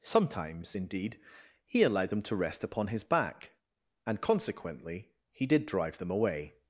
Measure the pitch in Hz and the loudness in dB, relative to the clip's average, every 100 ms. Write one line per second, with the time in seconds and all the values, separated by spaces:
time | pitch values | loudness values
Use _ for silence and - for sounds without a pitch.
0 | - 233 160 95 80 82 85 98 92 95 | 6 4 4 -2 -6 -6 -4 -4 -2 -2
1 | 104 - - - - _ _ 247 151 98 | -4 -6 -20 -20 -20 _ _ 4 4 4
2 | 95 104 - 104 85 - - - 104 113 | 0 -2 -2 -2 0 -2 -4 -2 -2 -4
3 | - 170 95 - - _ _ _ _ _ | 0 2 0 -6 -20 _ _ _ _ _
4 | - 110 - 220 - - 85 76 82 87 | -6 -2 2 2 0 -4 -8 -8 -8 -8
5 | - _ _ - 131 151 101 95 80 - | -10 _ _ -6 2 2 4 0 0 -4
6 | 90 95 110 76 76 _ | -2 2 2 0 -8 _